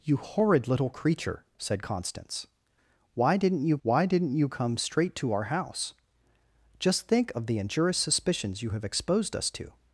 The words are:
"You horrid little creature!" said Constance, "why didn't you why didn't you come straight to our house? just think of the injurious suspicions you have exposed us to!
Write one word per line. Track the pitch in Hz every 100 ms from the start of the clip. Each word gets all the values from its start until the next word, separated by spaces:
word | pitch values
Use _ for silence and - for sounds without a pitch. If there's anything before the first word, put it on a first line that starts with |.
"You | - 139
horrid | - - 214 160 117
little | 131 131
creature!" | - 151 165 - - _ _
said | - 101
Constance, | - 98 - - 92 - - _ _ _ _ _ _
"why | - 127 190
didn't | 190 180
you | 156 147
why | 110 127 185
didn't | 180 170 147
you | 139
come | - 120 117
straight | - - 180 -
to | 127
our | 101
house? | 107 165 147 - - _ _ _ _ _ _ _ _ _
just | 185 185 -
think | 233 240 120
of | 113
the | 110
injurious | 101 - 175 175
suspicions | - - - 175 101 95
you | 113
have | 104
exposed | 104 - - 196 214 101
us | -
to! | - - _ _